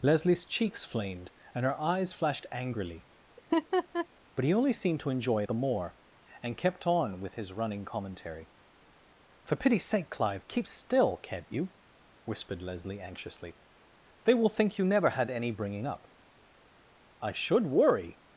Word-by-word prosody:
Leslie's 165 +5 +5
cheeks 225 -4 +1
flamed 95 -5 -6 0.2
and 125 +1 -1
her 135 +1 +1
eyes 180 +4 +1
flashed 150 -6 -1
angrily, 105 -10 -6 1.3
but 130 - -1
he 160 +6 +4
only 250 +3 +4
seemed 175 -8 +2
to 145 - -3
enjoy 120 -5 +1
the 120 - -2
more, 120 -8 -1 0.5
and 120 -1 -5
kept 180 0 -1
on 155 - +1
with 95 - -9
his 100 -5 -7
running 105 -2 -4
commentary. 85 -5 -9 0.9
"For - - 0
pity's 255 -7 +4
sake, 200 -8 +2
Clive, 100 -4 -2
keep - - -2
still, - - +4
can't - - -10
you?" - - -3 0.6
whispered 85 - -4
Leslie 90 +2 -8
anxiously. 90 -1 -9 0.7
"They 230 - +9
will 225 -3 +5
think 215 -1 +1
you 195 - +2
never 200 +2 +5
had 130 -1 0
any 120 -1 -2
bringing 100 -1 -5
up!" - - -8 1.1
"I - - -2
should - - +3
worry!" - - +4
125 Hz, 150 wpm, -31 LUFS, -, 1.3 s, They